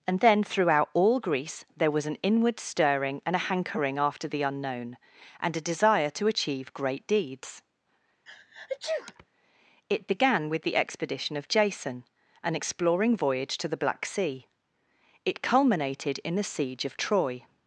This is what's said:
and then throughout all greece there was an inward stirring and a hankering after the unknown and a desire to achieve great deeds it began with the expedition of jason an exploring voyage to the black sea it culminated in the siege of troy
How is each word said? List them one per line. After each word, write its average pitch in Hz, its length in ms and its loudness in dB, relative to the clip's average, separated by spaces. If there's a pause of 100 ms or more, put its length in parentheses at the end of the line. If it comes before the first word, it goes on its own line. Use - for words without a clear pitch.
and 185 120 0
then 214 240 6
throughout 170 500 2
all 214 260 4
greece 156 460 -4 (100)
there 156 160 2
was 147 140 0
an 151 180 -4
inward 226 360 2
stirring 139 680 0
and 175 100 0
a 175 100 -2
hankering 156 520 -2
after 147 300 0
the 143 140 -4
unknown 135 560 -4 (420)
and 160 160 -2
a 160 60 -2
desire 170 500 4
to - 160 -2
achieve 139 460 -2
great 135 320 -4
deeds 156 560 -4 (2250)
it - 200 -2
began 185 400 2
with 160 140 -2
the - 140 -2
expedition 139 600 -4
of 143 120 -8
jason 175 560 0 (380)
an 165 140 -2
exploring 175 640 0
voyage 135 420 -2
to - 80 -6
the 156 100 -4
black - 300 -2
sea 139 400 -4 (800)
it - 180 -4
culminated 156 800 2
in 165 160 -4
the 202 80 0
siege 127 400 -4
of 139 120 -6
troy 135 480 -2 (240)